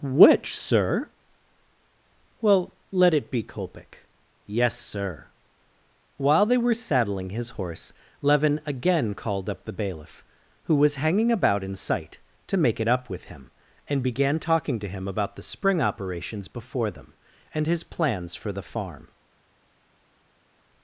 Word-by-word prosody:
"Which, 140 Hz, +5 st, +7 dB
sir?" -, -, +1 dB, 1.3 s
"Well, 200 Hz, -5 st, +3 dB
let 180 Hz, -2 st, +5 dB
it 150 Hz, -, +1 dB
be 120 Hz, -4 st, -1 dB
Kolpik." -, -, -11 dB, 0.4 s
"Yes, 115 Hz, +3 st, +2 dB
sir." 100 Hz, -6 st, -4 dB, 0.9 s
While 150 Hz, +9 st, +4 dB
they 250 Hz, +2 st, +4 dB
were 240 Hz, 0 st, +3 dB
saddling 115 Hz, -, 0 dB
his 120 Hz, +4 st, -4 dB
horse, 90 Hz, -8 st, -6 dB, 0.3 s
Levin 150 Hz, +1 st, +3 dB
again 145 Hz, -, +1 dB
called 100 Hz, -2 st, -4 dB
up -, -, -6 dB
the -, -, -7 dB
bailiff, 90 Hz, -7 st, -7 dB, 0.4 s
who 160 Hz, -, +2 dB
was 145 Hz, 0 st, +4 dB
hanging 180 Hz, +11 st, +2 dB
about 100 Hz, -, +2 dB
in 95 Hz, 0 st, -5 dB
sight, 95 Hz, -, -2 dB, 0.3 s
to 195 Hz, -, 0 dB
make 125 Hz, -, +2 dB
it 110 Hz, -, 0 dB
up 125 Hz, -1 st, +1 dB
with 90 Hz, -, -7 dB
him, 65 Hz, -2 st, -16 dB, 0.3 s
and 140 Hz, -2 st, -1 dB
began 140 Hz, +4 st, +1 dB
talking 160 Hz, -7 st, 0 dB
to 100 Hz, -1 st, -6 dB
him 95 Hz, +1 st, -6 dB
about 100 Hz, +1 st, -3 dB
the -, -, -10 dB
spring 195 Hz, -3 st, +1 dB
operations 95 Hz, -3 st, -3 dB
before 120 Hz, -1 st, -4 dB
them, 95 Hz, -, -16 dB, 0.4 s
and 155 Hz, 0 st, -1 dB
his 170 Hz, 0 st, +1 dB
plans 100 Hz, -, -2 dB
for 105 Hz, -, -5 dB
the 100 Hz, 0 st, -6 dB
farm. 80 Hz, -, -8 dB
125 Hz, 145 wpm, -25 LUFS, 100-155 Hz, 1.3 s, Which